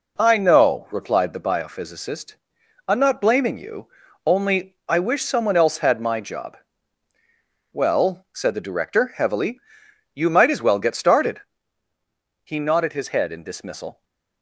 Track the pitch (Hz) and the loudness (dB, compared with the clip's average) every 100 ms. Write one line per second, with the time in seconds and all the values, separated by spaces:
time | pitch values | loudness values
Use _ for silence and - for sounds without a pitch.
0 | _ - 226 220 190 151 104 76 - 104 | _ 0 2 4 6 8 6 2 -6 -10
1 | - 104 90 87 95 87 78 - 87 85 | 0 0 0 -4 -4 -4 -4 -10 -12 -10
2 | - 156 - _ _ _ _ _ - 220 | -10 -10 -12 _ _ _ _ _ -4 0
3 | 269 233 208 254 247 107 104 87 113 _ | 0 2 0 2 -2 -6 -10 -12 -14 _
4 | _ _ - 190 196 190 185 _ - 170 | _ _ 0 0 2 -2 -2 _ -2 -2
5 | 185 277 - 240 214 180 160 - 143 113 | 0 -4 -2 -2 2 4 2 2 0 0
6 | 117 113 101 80 57 - _ _ _ _ | -2 -4 -6 -10 -10 -18 _ _ _ _
7 | _ _ _ _ _ _ _ 139 120 92 | _ _ _ _ _ _ _ -2 0 2
8 | 180 180 _ - 120 104 92 87 80 214 | 0 -2 _ -4 -4 -4 -6 -6 -2 -2
9 | 247 - 113 104 170 247 _ - _ _ | -2 -2 -2 -2 -4 -6 _ -20 _ _
10 | _ - 165 165 269 220 117 101 110 - | _ -4 0 4 2 2 0 2 -2 0
11 | 170 220 143 101 _ _ _ _ _ _ | 2 2 2 -8 _ _ _ _ _ _
12 | _ _ _ _ _ 151 147 165 160 143 | _ _ _ _ _ -6 0 0 0 -6
13 | 123 135 85 82 85 - 98 80 85 - | -4 -2 -2 -6 -12 -14 -12 -12 -14 -14
14 | _ _ _ _ | _ _ _ _